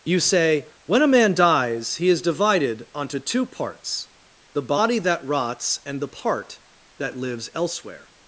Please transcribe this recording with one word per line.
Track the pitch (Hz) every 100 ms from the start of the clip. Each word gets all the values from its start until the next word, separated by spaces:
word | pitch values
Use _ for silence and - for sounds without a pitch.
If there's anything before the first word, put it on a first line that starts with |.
'You | 156 180
say | - 180 160 156 - -
when | - 226
a | 294
man | 254 214
dies | 175 175 147 123 117 113 -
he | 175
is | 170
divided | 170 147 208 190 135 110 117
onto | 147 139 139
two | - 247
parts | 254 - 117 82 - - - - _ _ _
the | 147
body | 123 143 226 240
that | 180 170
rots | 135 147 120 123 - -
and | 147 139
the |
part | 139 - 240 127 98 - _ _ _ _
"that | 139 127
lives | 127 120 -
elsewhere."' | 160 170 - 104 78 - _